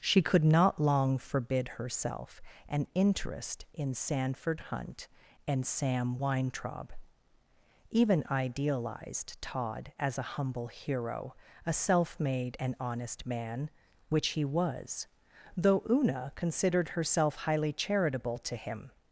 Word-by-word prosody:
She 190 Hz, -2 st, +6 dB
could 175 Hz, 0 st, +5 dB
not 160 Hz, +2 st, +6 dB
long 135 Hz, -3 st, +4 dB
forbid 130 Hz, -1 st, -1 dB
herself 115 Hz, -, -4 dB, 0.3 s
an 145 Hz, -1 st, -1 dB
interest 195 Hz, +1 st, 0 dB
in 140 Hz, -5 st, -3 dB
Sanford 135 Hz, +4 st, 0 dB
Hunt -, -, -9 dB, 0.4 s
and 135 Hz, -3 st, 0 dB
Sam 125 Hz, -2 st, +2 dB
Weintraub; 130 Hz, -2 st, -3 dB, 1.0 s
even 215 Hz, -9 st, +5 dB
idealized 130 Hz, -3 st, -2 dB
Todd 120 Hz, -4 st, -5 dB
as 140 Hz, -3 st, -1 dB
a -, -, -1 dB
humble 125 Hz, -3 st, -5 dB
hero, 120 Hz, -1 st, -5 dB, 0.3 s
a 165 Hz, -, 0 dB
self 175 Hz, -1 st, +4 dB
made 130 Hz, -5 st, -2 dB
and 130 Hz, -1 st, -2 dB
honest 120 Hz, -2 st, -4 dB
man, 120 Hz, +4 st, -5 dB, 0.4 s
which 155 Hz, -1 st, +3 dB
he 155 Hz, -, -1 dB
was, 165 Hz, +6 st, -2 dB, 0.5 s
though 195 Hz, +1 st, +5 dB
Una 140 Hz, -, +2 dB
considered 175 Hz, 0 st, +2 dB
herself 160 Hz, -3 st, +2 dB
highly 155 Hz, -1 st, 0 dB
charitable 140 Hz, -, 0 dB
to 120 Hz, -, -5 dB
him. 110 Hz, -1 st, -9 dB
140 Hz, 120 wpm, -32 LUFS, 125-160 Hz, 1.0 s, She